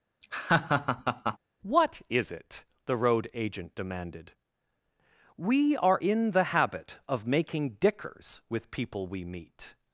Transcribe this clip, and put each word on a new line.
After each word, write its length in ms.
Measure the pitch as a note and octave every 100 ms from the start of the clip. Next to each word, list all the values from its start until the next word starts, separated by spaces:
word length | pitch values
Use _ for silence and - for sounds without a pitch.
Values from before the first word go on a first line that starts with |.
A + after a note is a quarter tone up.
| _ _ - - - E3+ - C#3+ - B2 - B2 A2+ - _ _
"What 380 | F#3+ D4+ D#4 - -
is 220 | B2 G#2+
it?" 340 | E2+ - - _ _
the 120 | - A#2+
road 320 | A#2+ A#2 A2
agent 420 | A#2+ G#2+ F#2+ E2+
demanded. 580 | - F#2+ F2+ F2 E2 E2+ _ _ _ _ _ _ _ _ _ _ -
"We 400 | F3 C4+ D4 D4
are 220 | F#3 F#3
in 340 | F#3 A3 A3+
the 240 | F#3 E3+
habit 460 | E3+ B2+ E2+ - - -
of 200 | B2+ A2
making 480 | C#3+ D#3+ D#3+ C#3+
dickers 680 | G#2 G3 - - - - - _
with 220 | A2+ -
people 360 | - A#2+ G2+ F#2
we 180 | F#2+
meet." 500 | F2 F2+ D#2+ _ - _ _